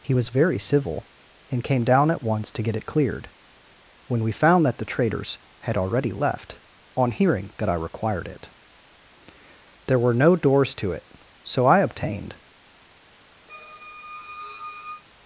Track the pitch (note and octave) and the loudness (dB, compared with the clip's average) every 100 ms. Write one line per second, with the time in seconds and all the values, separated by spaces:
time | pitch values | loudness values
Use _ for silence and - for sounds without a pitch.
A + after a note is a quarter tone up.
0 | - B2+ A#2 C3 F3 A2+ - C#3+ B2 D2+ | 2 0 2 2 2 2 2 2 0 -8
1 | - - - - - B2 - C3+ A#2 C3 | -10 -20 -20 -20 -6 -6 0 0 4 4
2 | D3+ E3 A2+ A2 G#2+ - A2 A2 - D#3 | 4 0 -2 -2 -4 -4 -4 -4 -2 0
3 | B2+ - - - - - - - - - | 0 -2 -10 -20 -20 -20 -20 -20 -20 -20
4 | - A#2+ A2 - D#3 F3+ D3 - A2 - | -4 -2 0 2 4 6 4 0 -6 -2
5 | A#2 A2+ - - - - - G#2 F#2+ A#2 | 0 -2 -8 -12 -16 -10 -4 -2 0 -2
6 | C#3 G2+ C3+ - - - - - - - | -2 -2 -4 -4 -12 -20 -20 -20 -10 -2
7 | B2 A2+ F#3+ G#2 G2 - G2+ F2 E2 - | -2 2 2 2 -4 -4 -2 -2 -4 -4
8 | A2 F#2 - - - - - - - - | -4 -4 -6 -14 -20 -20 -20 -20 -20 -20
9 | - - - - - - - - - B2+ | -20 -20 -20 -20 -20 -20 -20 -16 0 2
10 | A#2+ A#2 D3+ F3+ C#3 C#3 C3+ - G2 D#2+ | 4 6 6 6 4 4 2 -2 -6 -6
11 | - - - - - - B2+ F3+ C#3 - | -10 -20 -20 -18 -4 2 4 4 2 -4
12 | - F#2+ F2 - - - - - - - | -6 -6 -10 -16 -20 -20 -20 -20 -20 -20
13 | - - - - - C6+ C6+ C6+ C6+ C6+ | -20 -20 -20 -20 -20 -20 -20 -20 -20 -18
14 | C6+ C6+ C6+ C6+ C6+ - C6+ C6+ - - | -18 -18 -16 -16 -16 -14 -14 -14 -14 -16
15 | - - | -18 -20